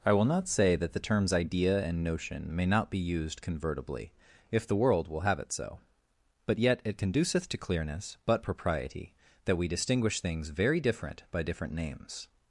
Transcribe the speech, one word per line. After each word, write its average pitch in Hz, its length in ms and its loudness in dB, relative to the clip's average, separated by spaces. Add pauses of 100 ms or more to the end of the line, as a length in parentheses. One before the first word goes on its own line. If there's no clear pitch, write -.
I 107 100 4
will 104 120 6
not 175 220 2
say 92 280 4
that 82 180 -2
the - 60 -4
terms 101 320 2
idea 90 520 2
and 85 200 -2
notion 78 520 -4
may 90 100 2
not 101 240 2
be 98 80 -4
used 85 440 -2
convertibly, 73 720 -4 (380)
if 113 160 0
the 101 100 0
world 101 320 2
will 78 140 -6
have 95 180 2
it - 120 -10
so; - 280 -8 (680)
but 104 100 2
yet 123 260 2
it 104 140 -4
conduceth 143 520 0
to - 80 -6
clearness 80 680 -4
but 113 160 2
propriety - 720 -4 (320)
that 92 120 4
we 87 100 2
distinguish 113 520 0
things 80 300 -4
very 104 300 2
different 113 500 -4
by 85 140 -2
different 80 300 -4
names. - 540 -8 (240)